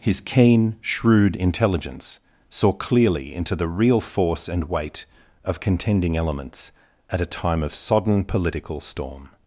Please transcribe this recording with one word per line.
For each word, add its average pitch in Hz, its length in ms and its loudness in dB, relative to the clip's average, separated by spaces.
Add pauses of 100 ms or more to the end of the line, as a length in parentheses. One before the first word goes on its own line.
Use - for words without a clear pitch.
His 98 180 0
keen, 117 600 4
shrewd 104 560 4
intelligence 90 840 -2 (280)
saw - 240 2
clearly 87 640 0
into 82 220 -4
the 85 120 -2
real 113 320 2
force - 480 -2
and 82 220 -4
weight 78 360 -6 (380)
of 90 160 -4
contending 90 560 0
elements 73 560 -6 (380)
at 87 100 -4
a 85 60 0
time 82 380 -2
of 73 100 -4
sodden 104 500 2
political 82 560 -4
storm. 67 500 -10 (160)